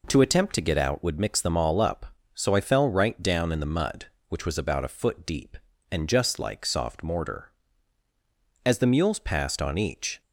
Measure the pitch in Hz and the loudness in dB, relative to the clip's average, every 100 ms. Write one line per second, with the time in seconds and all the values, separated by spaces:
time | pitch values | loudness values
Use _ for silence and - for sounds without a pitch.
0 | - 135 135 180 202 - 82 71 69 73 | 4 4 6 4 2 -2 0 2 2 0
1 | 87 76 104 - 87 85 80 87 110 - | -2 -2 -2 0 0 2 2 2 0 -2
2 | - - _ - - 101 - 135 143 95 | -14 -18 _ -6 0 0 2 2 4 2
3 | 107 - 92 85 85 78 73 82 73 - | 0 0 0 0 0 -2 -2 -2 -4 -6
4 | - _ _ 87 90 73 76 71 65 - | -18 _ _ -6 -4 -4 -2 -2 -4 -2
5 | 120 - 85 80 - - _ _ _ 87 | -2 -2 -6 -6 -8 -20 _ _ _ -4
6 | 76 123 120 - 53 52 - 76 58 - | 2 2 2 -4 -6 -6 -4 -4 -4 -8
7 | 80 85 78 - - _ _ _ _ _ | -6 -4 -4 -8 -14 _ _ _ _ _
8 | _ _ _ _ _ _ 127 123 127 131 | _ _ _ _ _ _ 0 2 4 4
9 | 196 214 - 80 69 - 71 80 101 - | 2 0 -4 -2 -2 -2 -2 -2 -2 -4
10 | - - _ | -10 -10 _